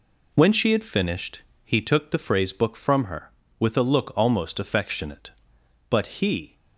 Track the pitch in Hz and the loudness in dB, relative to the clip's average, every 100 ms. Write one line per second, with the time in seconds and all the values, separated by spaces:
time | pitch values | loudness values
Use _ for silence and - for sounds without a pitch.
0 | _ _ _ - 175 214 220 220 220 104 | _ _ _ 4 6 4 2 0 0 -2
1 | 87 87 - - _ _ _ 110 - 147 | -2 -4 -10 -14 _ _ _ -2 2 0
2 | - 160 - 98 95 - 110 - - 139 | 0 -6 0 0 0 -2 -4 -2 0 0
3 | 101 78 - _ _ _ 113 131 123 139 | 0 -8 -12 _ _ _ 0 2 2 0
4 | - - 117 110 80 - 98 107 101 - | 0 0 2 2 -2 -8 -2 -2 -2 -8
5 | 78 71 - _ _ _ _ _ _ 113 | -8 -10 -20 _ _ _ _ _ _ 0
6 | - - 202 113 - _ _ | 0 -4 -2 -2 -6 _ _